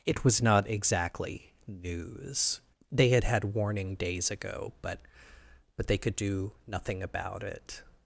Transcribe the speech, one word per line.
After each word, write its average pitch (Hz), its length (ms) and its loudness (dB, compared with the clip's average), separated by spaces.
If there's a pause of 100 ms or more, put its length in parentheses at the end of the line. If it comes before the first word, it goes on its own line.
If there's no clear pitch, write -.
It - 180 0
was 123 180 6
not 104 260 6
exactly 101 840 -2 (140)
news. 87 920 -4 (300)
They 135 180 6
had 120 140 6
had 104 300 2
warning 104 420 -2
days - 360 -2
ago, - 500 -8
but - 180 -6 (760)
but - 100 -2
they 104 100 4
could 104 180 -2
do 98 380 -2 (140)
nothing 95 340 -6
about 95 420 -6
it. - 400 -12 (220)